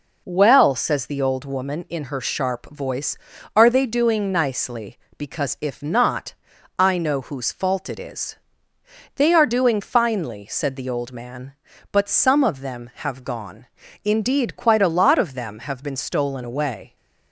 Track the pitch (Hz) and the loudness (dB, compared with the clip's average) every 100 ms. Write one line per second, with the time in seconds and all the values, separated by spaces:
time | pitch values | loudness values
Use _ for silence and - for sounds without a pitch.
0 | _ _ - 180 202 269 170 127 - 147 | _ _ -6 4 8 8 6 2 0 -2
1 | - 139 135 131 139 135 135 151 - 165 | 0 -2 0 0 -4 -6 -4 -6 -4 -6
2 | 131 139 - - 131 123 - 151 135 127 | -4 -4 -4 -2 -2 -2 -8 -6 -4 -4
3 | 143 - - - - - 233 247 262 233 | -4 -8 -14 -20 -2 6 6 6 0 0
4 | 233 220 196 185 147 - - 120 107 - | 2 2 0 0 -2 -4 -8 -8 -10 -16
5 | _ _ 143 - 143 - 147 - 147 208 | _ _ -10 -4 -4 -2 -6 -6 -2 0
6 | 202 123 - - _ _ _ - 185 180 | 2 -2 -10 -20 _ _ _ 0 2 2
7 | 160 139 - 135 - - 185 190 - 104 | 0 -2 -4 -6 -6 -2 -2 -2 -4 -8
8 | 87 - - - _ _ _ _ _ - | -8 -10 -10 -12 _ _ _ _ _ -20
9 | - - 302 339 285 240 254 214 - 240 | -20 0 4 6 4 4 2 2 0 0
10 | 233 214 143 104 101 - 147 135 127 120 | 0 -2 -4 -6 -8 -4 -4 -2 -4 -4
11 | 120 123 123 123 135 _ _ - _ 202 | -6 -10 -10 -12 -12 _ _ -20 _ 0
12 | 202 - - 190 254 135 135 123 120 - | 0 0 2 4 2 0 -8 -8 -10 -6
13 | 147 131 127 120 101 101 - _ - - | -6 -6 -6 -6 -8 -14 -20 _ -20 -6
14 | 208 220 214 277 220 - 233 220 190 165 | 0 0 2 0 -2 0 2 4 4 4
15 | 214 320 170 131 113 107 147 127 139 135 | 4 4 0 -4 -8 -10 -8 -6 -6 -6
16 | - 165 143 135 120 131 147 104 95 _ | -4 -2 -2 -4 -6 -4 -4 -4 -12 _
17 | _ _ _ | _ _ _